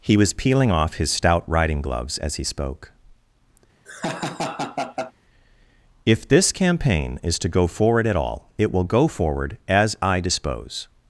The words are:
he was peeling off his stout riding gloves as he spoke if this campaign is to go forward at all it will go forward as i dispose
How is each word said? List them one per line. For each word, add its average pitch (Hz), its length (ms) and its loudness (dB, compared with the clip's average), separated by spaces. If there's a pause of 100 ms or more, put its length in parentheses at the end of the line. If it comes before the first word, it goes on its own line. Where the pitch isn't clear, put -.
he 208 160 4
was 202 160 4
peeling 131 380 2
off 80 240 2
his - 160 -2
stout 85 360 2
riding 80 340 0
gloves 64 360 -6
as - 180 -6
he 73 80 -8
spoke - 480 -8 (3250)
if 113 220 2
this 170 240 4
campaign 101 720 0
is 85 160 -2
to 95 80 -4
go 90 180 2
forward 113 400 0
at 104 100 0
all 60 320 -4 (120)
it 107 120 2
will 90 120 0
go 113 260 2
forward 71 480 -2 (100)
as 104 360 2
i 92 180 0
dispose 71 680 -6 (220)